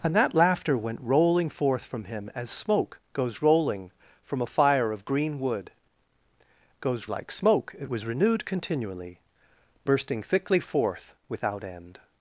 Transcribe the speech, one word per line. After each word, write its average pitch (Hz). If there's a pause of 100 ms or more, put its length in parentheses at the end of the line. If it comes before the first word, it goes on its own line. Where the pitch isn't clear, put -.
And 160
that 247
laughter 160
went 113
rolling 165
forth 135
from 110
him 104
as 123
smoke - (140)
goes 123
rolling 143 (340)
from 131
a 120
fire 139
of 104
green 147
wood, 117 (1120)
goes 123
like -
smoke 196
it 139
was 113
renewed 196
continually, 98 (680)
bursting 131
thickly -
forth 113 (160)
without 104
end. 90 (220)